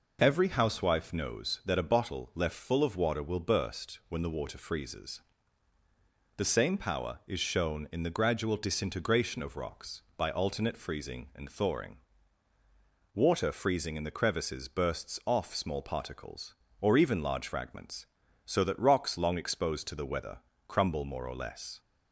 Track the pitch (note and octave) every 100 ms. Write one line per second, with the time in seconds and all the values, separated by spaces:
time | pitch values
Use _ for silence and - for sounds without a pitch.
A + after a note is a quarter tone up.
0 | _ - B2+ D#3 F#3 - A2+ - F2+ E2
1 | - E2 C2+ A1 G#1+ - F#2+ F2+ E2 A#2
2 | A2+ C2+ B1 D#2+ E2+ - - C3 D3 F#2
3 | E2 D2 D2 F2 E2+ G#2 A#1 - - -
4 | _ E2 E2+ D#2 C#2+ - - D#2+ C2+ -
5 | - - _ _ _ _ _ _ _ _
6 | _ _ _ - G2+ - C#3 G3 - C#2
7 | A#1+ B1 - F#2 - F#2+ E2 D2+ D2 E2+
8 | E2+ E2 A2 A2+ A2 G#2 G2+ - G2 A#2
9 | - A#2 A#2 - C#2+ D2 B1+ - - -
10 | _ - D#2+ E2+ F#2+ - A2+ - - D2+
11 | C2+ B1 C2+ - C#2 - G2+ B1+ G1+ G#1+
12 | _ _ _ _ _ _ _ _ _ _
13 | _ G2 D3 F3 D#2 - G2+ F2 D#2+ D#2
14 | D2+ - A2+ D#2+ - C2+ C2 - F2 E2
15 | - - - A#2 - - E2 C#2+ - D2+
16 | - - G1+ G1+ - _ _ _ G#2 B2
17 | D#3+ F#2+ C#2+ C2 - C#2 B1 G1+ - -
18 | - _ _ _ - - F#2 - B2 C3+
19 | - - E2+ F2 - - E2+ D#2 - D2+
20 | C#2 C#2 A1 G1+ _ _ - - F#2+ D#2
21 | C#2 B1+ B1 B1+ A#1+ - - - _ _
22 | _